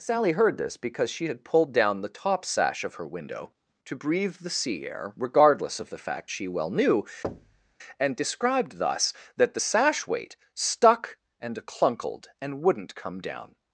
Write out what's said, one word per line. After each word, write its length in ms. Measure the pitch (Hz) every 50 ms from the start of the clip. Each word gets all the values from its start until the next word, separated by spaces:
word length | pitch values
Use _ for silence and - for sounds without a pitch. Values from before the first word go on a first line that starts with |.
Sally 300 | - - 233 233 226 185
heard 260 | 156 180 226 202 139
this 200 | - 69 67 -
because 340 | - - 120 117 - 127 113
she 160 | - - 165
had 160 | 156 120 - _
pulled 280 | - - 160 160 143
down 300 | 120 123 110 104 101 98
the 80 | 98 101
top 340 | - - - 196 196 180 -
sash 400 | - - 110 87 69 - - -
of 120 | 90 -
her 100 | - 85
window 460 | 73 78 87 76 67 62 55 71 - _ _ _ _ _ _ _
to 100 | - 151
breathe 420 | 127 139 147 165 185 202 190 165
the 120 | - 170 175
sea 380 | - - - 127 101 71 67
air, 260 | 69 - - - 101 104
regardless 640 | 113 123 123 - 147 151 147 139 98 85 73 - -
of 120 | 90 -
the 60 | 85
fact 340 | 80 - 87 76 73 - -
she 180 | - - 101 92
well 220 | 90 85 78 82
knew, 340 | 107 170 269 262 151 104 - - - - - - - - _ _ _ _ _ _ _ _ - - - _
and 160 | 139 139 131
described 600 | - 143 - - _ 247 247 262 262 208 - - 87
thus 340 | 87 71 69 - - - - - - - _
that 160 | - 123 120
the 80 | - 117
sash 480 | - - - 214 262 302 - - -
weight 300 | - 87 64 - - - _ _ _ _
stuck 640 | - - - - _ - 220 233 233 - - - _ _ _ _ _
and 160 | 120 120 113 107 -
clunkled 600 | - - - 175 135 117 - - 69 53 - - - _ _
and 220 | 135 139 139 139
wouldn't 320 | 156 190 165 110 90 - -
come 260 | - - 87 90 95
down. 360 | 87 85 69 60 57 55 _ _ _ _